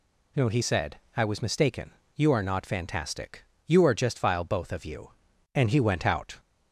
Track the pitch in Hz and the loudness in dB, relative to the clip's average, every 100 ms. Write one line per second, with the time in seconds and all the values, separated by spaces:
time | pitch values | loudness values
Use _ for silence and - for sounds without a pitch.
0 | _ _ _ 151 120 113 - 110 76 - | _ _ _ -2 0 0 0 -2 -2 -10
1 | _ - 107 107 113 - 147 - - _ | _ -4 -2 -2 -4 0 0 -2 -14 _
2 | _ - 151 120 98 95 - 98 85 85 | _ 0 2 2 0 -4 -4 -6 -4 -6
3 | 76 - - - _ _ - 170 165 110 | -6 -10 -12 -16 _ _ 2 4 6 4
4 | 120 - 104 87 85 98 73 90 80 71 | -2 0 -2 -2 -2 -4 -4 -10 -8 -12
5 | - _ _ _ _ 147 117 143 110 90 | -14 _ _ _ _ 0 4 4 2 2
6 | 110 80 - - _ _ _ | 0 0 -4 -20 _ _ _